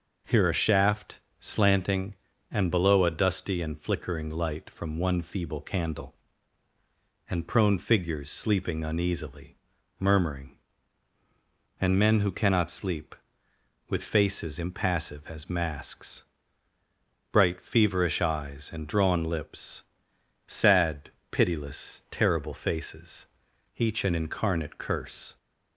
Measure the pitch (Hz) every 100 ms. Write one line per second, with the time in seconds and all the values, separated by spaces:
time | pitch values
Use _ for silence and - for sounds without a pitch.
0 | _ _ - 117 90 80 - 98 101 104
1 | - - _ _ - - 101 98 92 95
2 | 95 - _ _ _ 107 92 87 95 98
3 | 87 80 95 - - 90 80 76 - 101
4 | - 82 78 80 80 78 - - 82 78
5 | 90 90 82 98 82 78 - 92 82 78
6 | 69 _ _ _ _ _ _ _ _ _
7 | _ _ - 90 82 120 104 98 - 110
8 | 85 76 73 - - 101 - 80 78 80
9 | 87 82 76 69 69 _ _ _ _ _
10 | 98 101 82 69 67 - _ _ _ _
11 | _ _ _ _ _ _ _ _ 92 95
12 | 107 110 101 - 104 92 85 - 98 80
13 | - - _ _ _ _ _ _ _ 95
14 | - 107 101 - 82 73 87 - 98 85
15 | - 73 - 80 - 87 85 71 - -
16 | - - _ _ _ _ _ _ _ _
17 | _ _ _ 107 92 - - 117 107 92
18 | 87 - 85 78 73 69 - 80 76 104
19 | 95 87 80 82 - - - - _ _
20 | _ _ _ _ _ - 107 95 82 73
21 | - _ _ - 101 80 71 71 - -
22 | _ - 104 80 76 - - 82 - 80
23 | - - - _ _ _ _ - 113 -
24 | 98 85 80 - 107 85 76 - - 82
25 | 67 - - - _ _ _